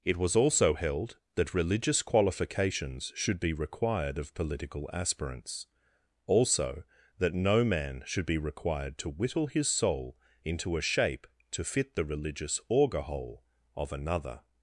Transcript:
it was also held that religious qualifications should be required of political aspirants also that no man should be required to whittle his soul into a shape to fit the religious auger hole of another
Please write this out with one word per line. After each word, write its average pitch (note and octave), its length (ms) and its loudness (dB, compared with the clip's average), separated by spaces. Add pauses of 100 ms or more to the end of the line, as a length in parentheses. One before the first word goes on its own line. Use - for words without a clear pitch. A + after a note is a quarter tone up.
it F2 140 2
was F2+ 180 2
also A2 380 6
held D#2 440 -2 (180)
that E2 180 0
religious F#2+ 480 2
qualifications F#2+ 1120 0
should F#2+ 240 0
be E2+ 140 0
required D#2 640 -2
of D2 160 -6
political D2 580 -6
aspirants C#2+ 760 -6 (580)
also E2 580 2 (360)
that F2 140 2
no G2 300 4
man D2 420 -2
should F#2 200 -4
be E2 120 2
required D2 600 -4
to - 120 -6
whittle B2+ 380 -2
his C#3+ 220 0
soul C2+ 480 0 (260)
into E2 340 -2
a D2+ 40 0
shape F2 460 0 (240)
to - 120 -6
fit - 320 -2
the E2+ 100 0
religious D2+ 540 -6 (100)
auger A2+ 320 2
hole C2+ 420 -8 (320)
of D2 160 -4
another C#2+ 500 -4 (220)